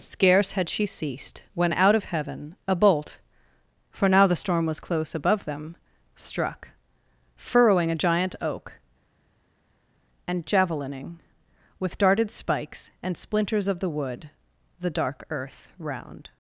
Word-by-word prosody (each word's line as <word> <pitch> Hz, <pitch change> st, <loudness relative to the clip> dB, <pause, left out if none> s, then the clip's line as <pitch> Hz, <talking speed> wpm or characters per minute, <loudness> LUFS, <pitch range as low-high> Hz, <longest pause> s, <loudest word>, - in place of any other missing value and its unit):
Scarce 190 Hz, +1 st, +4 dB
had 185 Hz, -3 st, -1 dB
she 210 Hz, +4 st, 0 dB
ceased, 140 Hz, -8 st, -3 dB
when 175 Hz, -2 st, +1 dB
out 195 Hz, +3 st, +6 dB
of 220 Hz, -3 st, +1 dB
heaven 155 Hz, -1 st, -6 dB
a 190 Hz, -, +2 dB
bolt 175 Hz, -5 st, +3 dB, 0.7 s
(For 195 Hz, -, +1 dB
now 195 Hz, +1 st, +8 dB
the 180 Hz, -2 st, +3 dB
storm 165 Hz, +3 st, 0 dB
was 160 Hz, -1 st, -2 dB
close 160 Hz, -3 st, -3 dB
above 195 Hz, +6 st, +1 dB
them) 150 Hz, +2 st, -8 dB, 0.4 s
struck, -, -, -4 dB, 0.7 s
Furrowing 200 Hz, -9 st, +4 dB
a -, -, 0 dB
giant 175 Hz, +2 st, +1 dB
oak, -, -, -6 dB, 1.5 s
and 180 Hz, -2 st, -4 dB
javelining 160 Hz, -6 st, -1 dB, 0.6 s
With 185 Hz, -2 st, -5 dB
darted 205 Hz, +2 st, +4 dB
spikes -, -, -4 dB
and 180 Hz, -2 st, -3 dB
splinters 210 Hz, -1 st, 0 dB
of 190 Hz, -3 st, -1 dB
the 185 Hz, -, -2 dB
wood 145 Hz, -1 st, -6 dB, 0.5 s
The -, -, -2 dB
dark -, -, -3 dB
earth -, -, -8 dB
round. -, -, -9 dB
180 Hz, 135 wpm, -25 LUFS, 155-195 Hz, 1.5 s, now